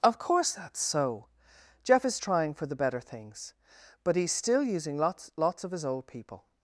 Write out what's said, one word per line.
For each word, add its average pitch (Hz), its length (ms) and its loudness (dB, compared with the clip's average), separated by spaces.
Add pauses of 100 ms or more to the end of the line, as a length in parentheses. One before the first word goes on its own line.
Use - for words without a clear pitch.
"Of 226 140 6
course - 360 2
that's - 260 -12
so; 127 480 -2 (560)
Jeff 254 240 6
is 240 120 -2
trying 160 360 0
for 151 120 -6
the 143 100 -6
better 127 260 0
things; - 520 -16 (480)
but 135 140 2
he's 175 160 0
still 262 320 2
using 160 320 -2
lots 160 400 -2
lots 170 260 0
of 180 100 -6
his 170 120 -6
old 131 220 -4
people. 107 400 -14 (180)